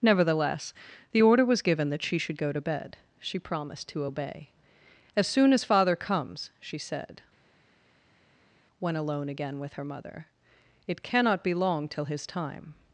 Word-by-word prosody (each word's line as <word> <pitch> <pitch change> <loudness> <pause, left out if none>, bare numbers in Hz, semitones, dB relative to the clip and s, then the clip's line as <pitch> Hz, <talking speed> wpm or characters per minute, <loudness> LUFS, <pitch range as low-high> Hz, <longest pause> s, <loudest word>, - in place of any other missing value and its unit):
Nevertheless, 175 -9 +3 0.4
the 225 -2 +6
order 235 +4 +9
was 245 -3 +3
given 155 -5 +2
that 145 +2 -4
she 170 - 0
should 160 -1 -4
go 150 -2 -1
to 145 0 -4
bed. 155 -1 -5 0.2
She 190 - -4
promised 150 -5 -7
to 145 -2 -4
obey. 140 +1 -7 0.7
'As 205 - +4
soon 270 0 +6
as 255 - +4
father 190 -4 +5
comes,' 185 -6 -4
she - - -9
said, - - -9 1.6
when 170 -2 -2
alone 150 -2 -3
again 140 0 -6
with 140 0 -9
her 140 - -9
mother. 145 0 -12 0.6
'It 175 -1 -5
cannot 230 -7 +3
be 180 -2 +1
long 175 -5 0
till 150 0 -5
his 145 -1 -6
time.' 160 -2 -8
160 Hz, 160 wpm, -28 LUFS, 145-190 Hz, 1.6 s, order